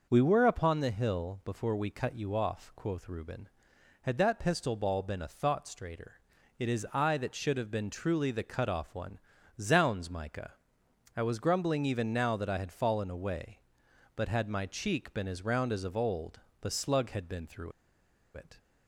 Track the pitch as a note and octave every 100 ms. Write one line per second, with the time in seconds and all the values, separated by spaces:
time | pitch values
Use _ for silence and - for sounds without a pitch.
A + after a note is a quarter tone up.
0 | _ A#2+ C3+ G#3+ A#3+ - D#3+ D#3 C3+ G2+
1 | A#2+ F#2 E2+ F#2+ - G2 A#2 G#2 G#2 -
2 | B2 A#2+ G2+ A2 G2+ F2+ - - A2 F2+
3 | - F2 D#2+ F2 G2 _ _ _ - _
4 | - B2 G3+ A3 E3+ - C3+ A2 G2+ F#2+
5 | F#2+ F#2+ D#2 - C#3+ D3 - - F2+ E2
6 | - - _ _ _ _ A#2+ A#2 G#2+ C3+
7 | D3+ D3+ B2+ - D3+ C3 G#2+ A2 G#2 -
8 | E3 E3 C#3+ A2+ - - A#2 F2 D2+ -
9 | F2+ G2+ _ - - - G2+ E3 D3+ G2
10 | E2+ F2 D2+ - - - _ _ _ _
11 | _ - A#2 A2+ D#3+ F#3 E3+ D3+ C#3+ A#2+
12 | A2+ A#2 A#2+ A2 G2+ F#2+ F#2+ - A#2+ G#2+
13 | F#2+ F2+ G2 E2+ - - _ _ _ _
14 | - - G2+ A#2 G#2 G#2 G2 - G#3 E3
15 | - A2 F#2+ F2+ G2 B2 B2+ G#2 F#2 G2
16 | A#2+ F2 E2+ - - _ G#2 - - C#3
17 | A#2 G#2+ E2+ F2+ D#2+ - E2+ - _ _
18 | _ _ _ - - - _ _